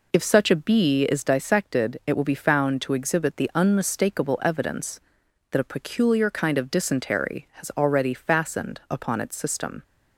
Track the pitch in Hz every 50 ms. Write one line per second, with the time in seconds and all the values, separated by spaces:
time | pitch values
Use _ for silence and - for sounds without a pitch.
0 | _ _ - 175 - - - 214 202 - 180 156 - - 220 226 185 147 139 139
1 | 139 - 151 139 - - 135 135 - - 214 208 196 _ - 131 113 113 131 -
2 | _ - 147 - 143 - 139 - - 160 151 143 139 135 135 131 - - 135 131
3 | 127 - - 175 151 139 - - 143 - _ 160 185 202 202 196 185 - - -
4 | 196 202 - - 139 143 135 - - 165 160 151 123 80 - - - - - -
5 | _ _ _ _ _ _ _ _ _ _ - 139 131 _ - 139 - - - -
6 | 240 233 226 220 214 208 - - - 160 147 139 127 135 - 180 - - 143 131
7 | - - 104 85 69 - - - - _ _ - - - - - 147 143 143 139
8 | 131 131 127 - _ - 165 160 160 - - - - - - - _ _ - -
9 | - - 117 107 - - - - - - - - - - - - - _ _ _
10 | _ _ _